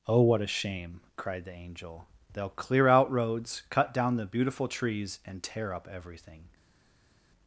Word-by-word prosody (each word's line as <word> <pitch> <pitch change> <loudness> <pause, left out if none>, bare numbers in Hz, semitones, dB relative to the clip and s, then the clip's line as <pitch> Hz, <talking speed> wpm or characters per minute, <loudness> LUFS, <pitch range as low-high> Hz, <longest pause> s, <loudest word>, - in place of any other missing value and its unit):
"Oh, 115 +2 +6
what 115 -2 +6
a 105 - -3
shame!" 90 -4 -4 0.2
cried 90 -2 -7
the 95 - -13
Angel. 85 -1 -15 0.3
"They'll 100 -1 -6
clear 130 +7 +3
out 130 +1 +8
roads, 115 -2 -2
cut - - +2
down 125 0 +1
the 110 -2 -3
beautiful 130 +6 -1
trees, 105 -6 -4
and 95 -2 -13
tear 110 -4 -6
up 85 - -12
everything. 85 -3 -16
100 Hz, 160 wpm, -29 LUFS, 90-120 Hz, 0.3 s, out